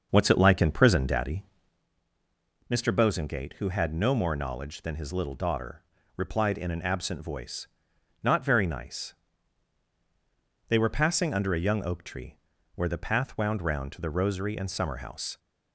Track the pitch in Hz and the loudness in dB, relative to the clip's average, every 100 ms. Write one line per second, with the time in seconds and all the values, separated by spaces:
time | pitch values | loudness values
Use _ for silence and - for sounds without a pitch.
0 | _ 101 - - 95 92 80 - 127 85 | _ 4 6 8 8 8 4 6 6 6
1 | 67 64 60 87 - _ _ _ _ _ | 2 0 -2 -6 -8 _ _ _ _ _
2 | _ _ _ _ _ _ _ 120 - 92 | _ _ _ _ _ _ _ -2 0 2
3 | 110 90 76 71 71 - 98 90 82 80 | 2 2 -4 -6 -8 -6 -4 0 0 2
4 | 110 135 87 73 67 64 71 - 82 76 | 2 2 0 0 -4 -6 -10 -8 -8 -6
5 | 73 90 76 67 90 71 60 - _ _ | -4 -4 -4 -4 -4 -4 -6 -14 _ _
6 | _ - 92 110 107 87 87 82 92 92 | _ -8 -4 0 0 0 -2 -4 -2 -4
7 | - 78 78 69 60 - - _ _ _ | -4 -8 -6 -8 -10 -14 -14 _ _ _
8 | _ _ 113 160 139 117 92 65 64 - | _ _ -2 0 2 2 2 -4 -10 -14
9 | - _ _ _ _ _ _ _ _ _ | -14 _ _ _ _ _ _ _ _ _
10 | _ _ _ _ _ _ _ 113 110 - | _ _ _ _ _ _ _ 2 2 2
11 | 156 - 165 98 95 85 92 107 87 90 | 0 0 0 0 0 0 2 0 -2 -6
12 | - - 62 _ _ _ _ - 87 82 | -8 -14 -14 _ _ _ _ -4 -2 -2
13 | - 113 131 - 107 107 85 71 69 - | -2 -2 -2 -2 -2 0 -2 -2 -4 -6
14 | 82 80 98 92 101 107 95 - 85 64 | -4 0 0 0 -6 -6 -6 -4 -4 -4
15 | 58 - - - _ _ _ | -10 -10 -12 -12 _ _ _